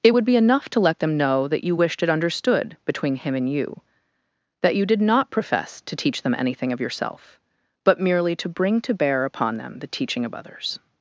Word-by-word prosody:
"It 230 +1 +8
would 240 -2 +4
be 250 0 +5
enough 245 +5 +4
to 235 - +1
let 165 -5 +3
them 155 -1 0
know 135 -2 +2
that 155 +1 -2
you 175 0 0
wished 170 -1 +1
it 170 - +2
understood 170 +9 +1
between 140 -4 -1
him 135 +1 -4
and 130 0 -1
you, 140 -2 -4 0.8
that - - +4
you 200 - +2
did 220 +1 +2
not 230 +5 +3
profess 220 - -2
to - - -9
teach 290 - -1
them 120 - +1
anything 125 0 -2
of 120 - -4
yourself, - - -6 0.5
but 190 -2 +6
merely 175 -2 +2
to 180 - -5
bring 190 +6 +1
to 245 - -2
bear 140 - +1
upon 115 -4 -2
them 110 - -11
the - - -10
teaching 120 - -3
of 115 - -8
others. - - -7
170 Hz, 220 wpm, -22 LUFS, 135-220 Hz, 0.8 s, It